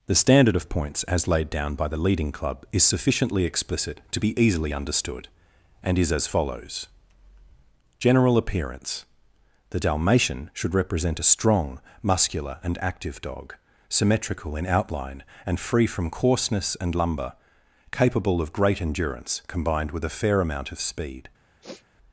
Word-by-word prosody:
The - - +1
standard 130 -6 +8
of 85 - -2
points 75 -4 -3
as 90 -1 -1
laid 80 -4 +1
down 75 0 -4
by 75 - -2
the 80 +1 -6
leading 80 -4 0
club - - -7
is - - +5
sufficiently 95 -3 +3
explicit 80 - -3
to - - -1
be 105 +3 -1
easily 85 -10 +3
understood, 70 -3 -3 0.6
and 90 -1 0
is 90 -3 +2
as - - +1
follows: - - -4 1.1
GENERAL 125 -1 +5
APPEARANCE 85 - -4 0.6
The - - -4
Dalmatian 80 - +2
should - - -4
represent 90 -3 -1
a 85 - +7
strong, 95 - +4 0.2
muscular, 70 0 +1
and 85 -1 -3
active 90 -2 -6
dog, - - -11 0.3
symmetrical 105 -7 0
in 85 +4 -5
outline, 70 -7 -2 0.2
and - - -3
free 120 -1 +2
from 90 -6 -5
coarseness 125 -3 +1
and 85 -2 -3
lumber, 80 -7 -2 0.6
capable 115 -8 +1
of 80 -1 -5
great 100 -1 +2
endurance 75 -7 -4
combined 80 -2 -3
with - - -5
a - - -7
fair 100 -2 +2
amount 75 -7 -4
of - - -11
speed. 65 -1 -6
85 Hz, 145 wpm, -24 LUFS, 75-100 Hz, 1.1 s, standard